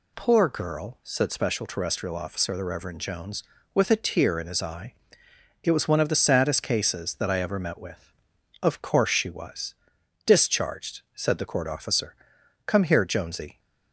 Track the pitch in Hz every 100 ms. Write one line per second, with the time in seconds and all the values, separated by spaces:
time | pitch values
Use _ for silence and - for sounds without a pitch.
0 | _ - - 233 165 - 90 76 104 -
1 | - - 98 - 117 - 110 - 87 -
2 | 92 82 82 - - 95 92 85 90 82
3 | - 85 95 107 - _ _ - 190 220
4 | - - 120 82 82 90 85 85 104 _
5 | _ - _ _ _ _ - 160 - 156
6 | 151 156 - 127 135 135 - 117 - 87
7 | 85 - 98 95 90 98 87 85 87 -
8 | _ _ _ _ _ _ 170 - - 143
9 | 107 - - 85 87 - - _ _ _
10 | _ _ - 202 - - 87 - - -
11 | _ - - 87 90 90 80 76 - -
12 | - _ _ _ _ _ - 208 160 143
13 | 92 107 85 78 76 - _ _ _